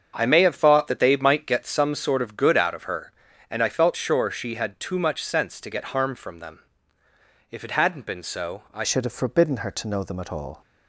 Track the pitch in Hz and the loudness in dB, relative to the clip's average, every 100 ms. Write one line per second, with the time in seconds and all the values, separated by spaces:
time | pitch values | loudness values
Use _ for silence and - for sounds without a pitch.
0 | _ - 117 160 185 - 151 147 - 131 | _ -2 4 6 4 4 6 6 4 2
1 | 131 139 139 151 - 123 - - 147 143 | 4 4 4 2 0 -4 -2 -2 0 0
2 | - 135 113 104 139 139 87 85 - 85 | -2 0 -2 2 2 4 0 -4 -6 -8
3 | - _ _ _ _ 117 113 - 170 - | -8 _ _ _ _ -2 -2 2 2 2
4 | - 143 107 - 123 110 107 - - 185 | 0 0 0 -4 -8 -6 -6 -8 -6 -2
5 | 165 143 - 165 113 - 113 113 - 135 | -2 -4 -2 -2 -2 -8 -8 -8 -4 -2
6 | 131 123 101 85 82 80 _ _ _ _ | -2 -4 -12 -12 -16 -16 _ _ _ _
7 | _ _ _ _ _ 113 113 143 170 165 | _ _ _ _ _ -14 -4 0 0 -2
8 | 107 90 87 95 87 98 _ 107 110 131 | -10 -10 -8 -6 -6 -8 _ -6 -2 -2
9 | 127 - 123 - 165 123 110 - 110 101 | -2 -4 0 4 4 2 -4 -6 -4 -4
10 | 92 90 87 80 69 - _ _ | -2 -6 -6 -8 -8 -14 _ _